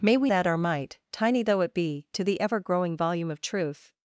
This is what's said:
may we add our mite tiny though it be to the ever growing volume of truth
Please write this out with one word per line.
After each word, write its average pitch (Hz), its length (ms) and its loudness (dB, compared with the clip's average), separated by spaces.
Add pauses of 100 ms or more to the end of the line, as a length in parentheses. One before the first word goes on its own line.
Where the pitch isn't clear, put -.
may 220 140 6
we 262 140 2
add 180 160 2
our 170 100 2
mite 165 440 -4 (100)
tiny 240 320 0
though 208 180 2
it 170 140 0
be 156 380 -2
to - 100 -4
the 190 180 0
ever 214 200 0
growing 180 360 0
volume 170 360 -2
of 147 80 -10
truth 160 520 -6 (180)